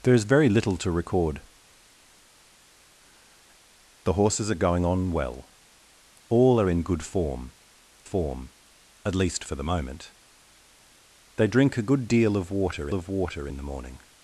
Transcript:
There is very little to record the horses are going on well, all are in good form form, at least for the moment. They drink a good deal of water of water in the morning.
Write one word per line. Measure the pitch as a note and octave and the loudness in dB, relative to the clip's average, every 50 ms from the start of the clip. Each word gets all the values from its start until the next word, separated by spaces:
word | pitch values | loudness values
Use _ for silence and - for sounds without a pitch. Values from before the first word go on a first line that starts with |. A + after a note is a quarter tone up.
| - | 4
There | B2+ B2 | 6 4
is | A#2+ G#2 | 4 4
very | G#2 C3 D3 D#3 B2 | 4 4 4 6 6
little | G2+ A2+ - A2 F#2 | 4 4 2 0 -4
to | E2+ - F#2+ | -2 -2 -2
record | E2+ E2+ E2+ - - F#2 E2+ D#2 C#2+ C#2+ - - _ _ _ _ _ _ _ _ _ _ _ _ _ _ _ _ _ _ _ _ _ _ _ _ _ _ _ _ _ _ _ _ _ _ _ _ _ _ _ _ _ _ _ _ _ _ _ _ _ _ _ | -2 -2 -2 0 0 0 0 0 -2 -6 -14 -20 _ _ _ _ _ _ _ _ _ _ _ _ _ _ _ _ _ _ _ _ _ _ _ _ _ _ _ _ _ _ _ _ _ _ _ _ _ _ _ _ _ _ _ _ _ _ _ _ _ _ _
the | F#2+ F2+ | -2 2
horses | G2+ G2+ G#2+ - - A2 G#2 | 2 2 2 2 0 -4 -4
are | G#2+ | -2
going | E2 G2 F2+ F2 F2 F2 | 0 0 2 2 2 2
on | E2+ F2+ F#2 F#2 F#2 | 0 0 0 -2 -2
well, | E2 D#2 C2+ B1 A#1+ C2 - - _ _ _ _ _ _ _ _ _ _ _ _ _ _ _ | -2 -2 -4 -4 -8 -12 -18 -20 _ _ _ _ _ _ _ _ _ _ _ _ _ _ _
all | _ A#2 A#2 B2+ C3 B2 A2+ | _ 4 4 6 6 6 4
are | G2+ | 4
in | F#2 E2+ E2+ | 2 2 0
good | D#2+ F#2 F2+ D#2 - | 0 0 -2 -2 -4
form | - - G2 E2+ D2 C2 B1 B1+ - - _ _ _ _ _ _ _ _ _ | -4 -4 -4 -2 -2 -6 -8 -10 -14 -18 _ _ _ _ _ _ _ _ _
form, | _ - - G2 E2 C#2+ C2 B1+ B1+ B1+ _ _ _ _ _ _ _ _ _ _ _ | _ -6 -4 -4 -4 -4 -6 -10 -14 -16 _ _ _ _ _ _ _ _ _ _ _
at | G#2+ F2+ | -4 0
least | F#2 F#2+ E2+ - - - | 0 0 0 -2 -6 -8
for | - D#2 | -10 -10
the | C#2 C#2 | -8 -4
moment. | D#2 F2+ E2+ C#2 B1+ C2+ - - - _ _ _ _ _ _ _ _ _ _ _ _ _ _ _ _ _ _ _ _ _ _ _ _ _ | -4 -4 -4 -4 -6 -10 -14 -18 -20 _ _ _ _ _ _ _ _ _ _ _ _ _ _ _ _ _ _ _ _ _ _ _ _ _
They | - A2 | 0 0
drink | G#2 G2+ B2 C#3 C3+ - | 2 4 4 4 4 2
a | B2 G#2 | -2 0
good | G2 C#3 C#3+ A#2+ | 0 0 0 0
deal | G#2 A#2 A#2 A2+ G#2+ G2+ | 2 2 4 4 2 2
of | G2+ F2+ F2 | 0 -2 -2
water | G2 G2 F#2+ F2+ - - D2 C#2+ | -2 -2 -2 -2 -4 -6 -6 -6
of | F#2+ F#2+ F2 | -6 -6 -6
water | G2 G2 G2 F#2 E2 - D#2+ C#2+ | -4 -4 -4 -4 -4 -6 -10 -10
in | C#2+ C#2 | -10 -10
the | C2+ C#2+ | -10 -10
morning. | C#2+ C#2 C2+ B1+ B1+ C2 B1+ - _ _ _ | -10 -10 -10 -12 -14 -18 -20 -20 _ _ _